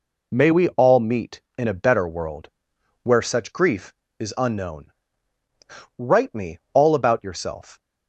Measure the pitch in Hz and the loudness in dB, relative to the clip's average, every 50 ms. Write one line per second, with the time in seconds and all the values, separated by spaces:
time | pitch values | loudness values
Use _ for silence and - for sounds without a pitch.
0 | _ _ _ _ _ _ 113 123 139 165 165 175 180 160 - - 127 127 127 127 | _ _ _ _ _ _ 0 2 4 4 4 4 2 2 2 4 4 6 6 4
1 | 113 110 123 117 98 - - - _ _ _ - 123 113 98 90 - 123 127 107 | 2 0 -2 -4 -4 -8 -14 -20 _ _ _ -6 -4 -4 -4 0 0 2 2 2
2 | 90 85 80 85 82 80 76 73 - _ _ _ _ _ _ _ _ _ _ _ | 0 -4 -6 -8 -8 -8 -10 -12 -18 _ _ _ _ _ _ _ _ _ _ _
3 | _ 113 120 117 101 - - 120 107 - _ - 180 180 117 95 - - _ _ | _ 2 2 2 2 0 -4 -4 -6 -6 _ 0 0 0 0 -4 -8 -16 _ _
4 | _ _ _ _ 113 101 - 123 127 123 110 101 95 87 78 73 69 _ _ _ | _ _ _ _ -10 -8 -4 -4 -2 -2 -2 -4 -8 -8 -10 -14 -18 _ _ _
5 | _ _ _ _ _ _ _ _ _ _ _ _ _ _ - - - _ _ - | _ _ _ _ _ _ _ _ _ _ _ _ _ _ -20 -20 -20 _ _ -12
6 | 123 123 170 226 269 - - 110 95 82 82 _ _ _ _ 139 147 160 156 139 | -2 2 2 2 2 -2 -8 -10 -10 -10 -12 _ _ _ _ 2 4 4 2 2
7 | 123 120 117 - - 98 87 - - 92 - - - - - _ _ _ _ _ | 2 0 0 0 -4 -12 -12 -10 -10 -10 -10 -12 -18 -20 -20 _ _ _ _ _
8 | _ | _